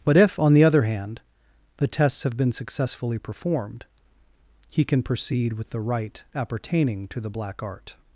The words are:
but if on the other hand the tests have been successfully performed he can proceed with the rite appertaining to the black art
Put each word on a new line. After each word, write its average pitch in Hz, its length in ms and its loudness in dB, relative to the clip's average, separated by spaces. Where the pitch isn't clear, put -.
but 147 140 4
if 196 220 6
on 151 140 6
the 147 100 10
other 151 200 6
hand 107 380 -4
the 143 100 0
tests - 360 0
have 120 140 -4
been 127 160 0
successfully 120 640 -6
performed 113 680 -6
he - 140 2
can 131 200 2
proceed 120 500 -2
with 110 160 -8
the 117 120 -6
rite 113 420 -6
appertaining 120 760 -2
to - 100 -8
the 107 100 -8
black 104 320 -10
art 101 340 -12